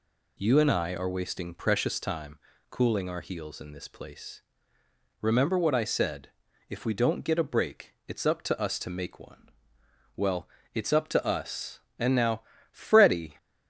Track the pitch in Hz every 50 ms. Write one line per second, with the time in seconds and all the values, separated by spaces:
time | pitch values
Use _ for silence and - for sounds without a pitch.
0 | _ _ _ _ _ _ _ _ 95 107 127 151 151 139 101 90 85 85 92 92
1 | 92 92 92 92 92 - - - 87 87 85 - - 110 104 - - 120 - -
2 | - 104 87 78 76 73 76 _ _ _ _ _ _ _ - - 127 120 110 101
3 | 92 90 90 87 80 - 92 82 78 78 73 - 76 73 73 71 - - - -
4 | - 76 73 - - - - - _ _ _ _ _ _ _ _ _ _ _ _
5 | _ _ _ _ - 110 113 123 135 170 185 180 175 156 131 120 110 - - -
6 | 110 80 73 73 - - _ _ _ _ _ _ _ _ 104 - - 117 107 98
7 | 120 143 180 170 139 - 160 160 156 135 - 117 90 73 - _ - - _ _
8 | _ - - - - 151 165 - _ - - - 107 95 - - - 92 90 92
9 | 92 87 - - - - - - - - _ _ _ _ _ _ _ _ _ _
10 | _ _ _ - 101 98 92 90 - _ - _ _ _ _ 113 - - 151 156
11 | 156 - - 147 - 113 95 80 76 - - - - - - - _ _ _ -
12 | 117 127 131 123 120 117 113 - _ _ _ _ _ _ _ - - - - 220
13 | 208 175 95 85 82 76 - _ _ _ _ _ _